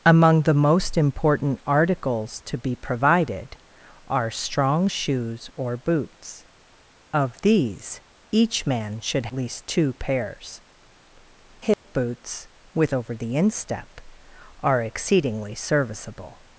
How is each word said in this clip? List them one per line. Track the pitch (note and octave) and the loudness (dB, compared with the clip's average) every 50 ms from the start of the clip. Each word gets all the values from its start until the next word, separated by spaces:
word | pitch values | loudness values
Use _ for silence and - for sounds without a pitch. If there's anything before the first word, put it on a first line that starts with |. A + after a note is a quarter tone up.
| _ | _
Among | E3+ E3 E3 E3 D#3+ D#3+ D#3+ | 8 8 8 8 8 6 6
the | D3 D#3+ D3+ | 4 4 4
most | C#3+ D3 D3 D#3+ F#3 - - - | 4 6 4 4 4 2 0 0
important | E3+ D3+ C#3+ - - - D3+ D3 B2+ - D3 C3 - - | 2 2 2 0 2 2 2 2 2 0 -2 -4 -4 -2
articles | - C#3+ D3 E3 E3+ F#3 - - C3+ B2 A2 G#2+ A2 - - _ | 0 2 2 4 2 0 -2 -2 -4 -2 -2 -4 -6 -10 -16 _
to | - - | -8 -8
be | B2+ - C3 B2 | -4 -4 -6 -6
provided | - - - B2 A#2 C3+ D3 E3 F3+ D#3+ A#2+ G2+ F2+ - - - - _ _ - - - - - - - | -6 -4 -6 -4 0 2 2 4 2 2 -2 -4 -10 -10 -14 -18 -20 _ _ -20 -20 -20 -20 -20 -20 -8
are | - C3+ C3 A#2 A2+ | -4 -2 -2 -2 -2
strong | - - - - - D3+ C#3 C3+ D3 E3 F#3 | -6 -6 -8 -4 -2 0 2 2 2 2 0
shoes | G3 - - - - C#3 B2+ A#2 A2+ A#2 A#2 - - - | 0 -2 -2 -2 -2 -2 -2 -2 -4 -8 -10 -12 -14 -10
or | - C3 B2 A#2+ | -8 -6 -6 -6
boots; | A#2+ - - E3+ D3+ A#2+ - - _ - - - - - _ _ _ _ _ _ _ _ _ _ _ _ _ - | -4 0 0 0 0 0 -4 -10 _ -20 -18 -18 -20 -20 _ _ _ _ _ _ _ _ _ _ _ _ _ -2
of | D3+ C#3 B2+ - - | -2 -2 -2 -4 0
these | - G#3 A3+ G#3 C3+ A2 F#2 E2+ - - - - _ _ _ _ _ _ | 2 4 4 4 2 0 -4 -10 -14 -16 -16 -16 _ _ _ _ _ _
each | - A3 A#3 A3+ - - - | 2 2 2 2 0 -4 -2
man | D3 C3 A2+ G#2+ G#2 G#2 A2+ | -2 -2 -2 -4 -6 -8 -8
should | - - - C#3 A#2 G#2+ | -6 -4 -4 -2 -2 -2
least | B2+ C3+ B2+ A#2 - - - | -4 -4 -6 -6 -8 -12 -12
two | - - F3+ D#3+ C3+ B2 | -4 0 0 0 0 -2
pairs.' | _ - - C3+ B2+ A2+ G2 - - - - - - _ _ _ _ _ _ _ _ _ _ _ - - _ - - - - - - | _ -4 -4 -2 -2 -4 -6 -10 -14 -16 -18 -18 -20 _ _ _ _ _ _ _ _ _ _ _ -20 -20 _ -20 -20 -20 -20 -20 -8
Hip | - - G#3 _ _ - | -2 -2 -2 _ _ -6
boots, | - C3+ B2 A#2+ A#2+ - - - - - - - _ _ _ - _ | -4 -2 -2 -2 -4 -8 -12 -14 -14 -14 -16 -20 _ _ _ -8 _
with | D#3+ D#3+ C#3 C#3 | 0 0 2 0
over | B2+ A#2 - A#2+ | -4 -4 -6 -8
the | A2+ A#2+ A2+ B2 | -8 -6 -4 0
instep, | D3 F3+ G#3+ - - - - - - - - - - - - - - - - - - - - - - | 2 2 2 0 -2 -8 -6 -8 -8 -8 -16 -20 -20 -20 -20 -20 -20 -20 -20 -20 -20 -20 -20 -16 -2
are | - D#3 C3+ B2 | 0 2 2 2
exceedingly | A#2 A2 - - - - G3+ F#3 C#3+ B2+ G#2+ A2 G#2+ G#2 A2 | 0 -4 -8 -10 -2 2 2 2 2 0 -4 -6 -8 -8 -10
serviceable. | - - - D#3 D3 C3+ A2+ G#2+ - - A2+ G#2 - F2 D2 - - - _ _ | -12 -4 0 0 0 0 -2 -6 -12 -14 -14 -14 -14 -16 -18 -20 -20 -20 _ _